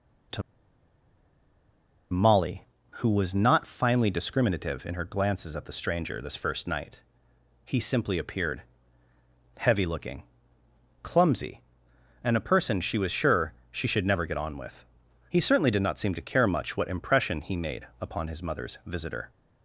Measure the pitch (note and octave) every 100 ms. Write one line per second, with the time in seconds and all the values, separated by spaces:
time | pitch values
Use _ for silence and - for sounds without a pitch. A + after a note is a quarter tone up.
0 | _ _ _ - - _ _ _ _ _
1 | _ _ _ _ _ _ _ _ _ _
2 | _ F2+ G#2+ G#2 E2 F#2 _ _ _ -
3 | A#2 G2+ F#2 G2 A2+ D#3+ - - B2 B2
4 | A2 F2 - C3+ A#2+ E2+ D#2 C#2+ F#2+ F2+
5 | E2+ G2 G2+ G2 E2 D2+ - - - E2+
6 | E2 A1 C#2 - D#2+ C#2+ - D2+ - -
7 | _ _ _ _ _ _ - B2+ - B2+
8 | G#2 F2+ D2 F#2+ E2 C#2 - _ _ _
9 | _ _ _ _ _ - - G2+ F2+ D#2+
10 | - C2 - _ _ _ _ _ _ _
11 | - E3+ F3 B2+ A1+ - _ _ _ _
12 | _ _ B2 A2+ - F#3 - G2+ - A2
13 | F#2+ - D3 G2 D2+ - _ - A#2+ A2
14 | F#2 F#2+ E2 D2+ D#2 C#2 B1+ - - _
15 | _ _ _ F3 - C4 C#3+ G2+ F#2+ D2+
16 | G2+ E2+ - C3+ A2+ D#2+ - - F#2 F2+
17 | - C3+ - D#2 - F2+ D#2+ B1 - -
18 | F2 - E2 D#2+ E2+ D2 B1 - - F2
19 | D#2+ A1+ - _ _ _